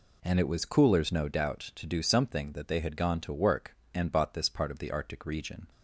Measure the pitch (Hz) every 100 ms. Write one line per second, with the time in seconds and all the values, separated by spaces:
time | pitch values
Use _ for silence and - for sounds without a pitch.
0 | _ _ 90 90 73 82 - - 139 90
1 | 78 82 73 78 73 69 - - 80 85
2 | 80 113 135 78 73 73 76 82 78 -
3 | 87 82 - 73 101 71 - _ _ 90
4 | 85 78 76 82 - - 73 71 76 76
5 | - - 76 78 - - - _